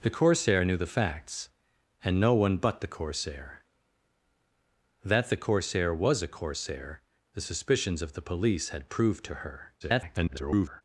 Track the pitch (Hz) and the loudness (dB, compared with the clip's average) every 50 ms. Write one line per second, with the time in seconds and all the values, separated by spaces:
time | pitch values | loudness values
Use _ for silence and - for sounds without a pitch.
0 | - 117 - - 160 165 170 160 - 120 98 92 90 90 92 85 87 85 - 127 | 0 -2 2 4 6 6 6 6 4 4 4 6 4 4 2 0 -2 -2 0 0
1 | 110 90 78 76 - - - - - - _ _ _ _ _ _ _ _ _ _ | 0 0 -2 -6 -12 -12 -12 -12 -12 -14 _ _ _ _ _ _ _ _ _ _
2 | - 95 90 92 104 117 123 110 101 98 95 85 - 110 - - - 82 - - | 0 0 2 4 6 6 6 6 4 4 2 2 2 0 0 -2 -10 -10 -8 -8
3 | 80 76 73 - - - 71 67 67 - - - _ _ _ _ _ _ _ _ | -6 -6 -4 -6 -6 -8 -8 -10 -14 -14 -16 -20 _ _ _ _ _ _ _ _
4 | _ _ _ _ _ _ _ _ _ _ _ _ _ _ _ _ _ _ _ _ | _ _ _ _ _ _ _ _ _ _ _ _ _ _ _ _ _ _ _ _
5 | - 98 104 117 120 - - - - - 107 98 90 - - 95 87 85 85 80 | -2 2 2 2 2 0 -2 -2 2 2 2 2 0 0 0 0 0 0 0 2
6 | 92 131 151 104 87 80 - - 87 76 71 - - - 73 67 67 71 76 - | 2 2 2 0 -2 -6 -6 -8 -6 -6 -6 -6 -6 -8 -8 -8 -10 -12 -14 -16
7 | _ _ _ _ _ _ _ - - - 87 - - - 135 127 - 101 87 78 | _ _ _ _ _ _ _ -10 -8 -6 -8 -8 0 2 2 2 2 -2 -2 -2
8 | 85 78 - - - - 90 85 101 120 98 80 - - - 73 69 _ - - | -4 -6 -8 -10 -8 -6 -4 0 0 0 0 0 -4 -6 -8 -10 -10 _ -2 2
9 | 113 110 95 - - - - - - - - - - - _ _ - 76 120 127 | 2 2 2 -2 -8 -12 -10 -10 -10 -10 -12 -12 -18 -20 _ _ -2 -2 -2 -2
10 | - 87 - - 85 82 - - - - - 101 90 - - - | -2 -4 -2 -2 -2 0 -2 -4 -2 0 2 2 2 0 -4 -16